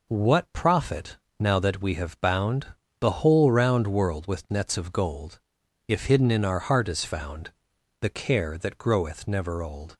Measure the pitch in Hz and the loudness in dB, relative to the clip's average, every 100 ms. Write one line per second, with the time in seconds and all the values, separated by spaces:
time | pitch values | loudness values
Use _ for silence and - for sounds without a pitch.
0 | _ 107 104 165 - - 165 175 - - | _ 0 4 2 0 0 2 2 0 -8
1 | - - _ _ 104 95 98 95 98 82 | -10 -18 _ _ 2 4 2 0 -2 -2
2 | - - 92 92 101 131 - - _ _ | -4 -2 0 0 0 -2 -6 -18 _ _
3 | 117 - 156 156 143 117 127 123 104 101 | -2 2 4 6 6 4 4 2 2 2
4 | 95 78 85 95 - 101 98 - 87 104 | 0 -2 -4 -6 -2 -4 -2 -6 -4 -2
5 | 90 76 76 - _ _ _ _ - 107 | -2 -4 -12 -16 _ _ _ _ -4 -2
6 | - 135 127 113 98 92 - 131 101 82 | 2 4 4 2 0 -2 0 0 0 -6
7 | - 87 73 73 82 _ _ _ _ _ | -6 -8 -8 -12 -14 _ _ _ _ _
8 | 107 - - 123 82 82 98 - 120 107 | -6 -6 -2 -2 -2 -6 -8 -4 0 0
9 | 78 - - 98 87 85 80 76 82 | 0 -6 -6 -4 -4 -6 -8 -10 -14